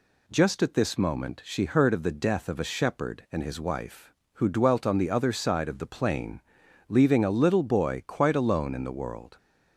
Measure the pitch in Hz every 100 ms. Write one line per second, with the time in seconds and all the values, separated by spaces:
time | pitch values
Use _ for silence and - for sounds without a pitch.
0 | _ _ _ - 190 - 165 - 110 -
1 | 90 67 65 - - - 95 160 135 104
2 | 82 76 107 104 - 78 78 - 131 -
3 | 64 57 - 85 73 73 80 69 58 -
4 | - _ _ - 113 110 127 123 113 98
5 | 85 113 127 110 - 87 76 67 80 -
6 | 123 69 57 55 _ _ _ _ _ 107
7 | 135 135 101 104 165 190 127 117 76 65
8 | - - 147 147 120 87 69 65 64 65
9 | 64 57 60 - _ _ _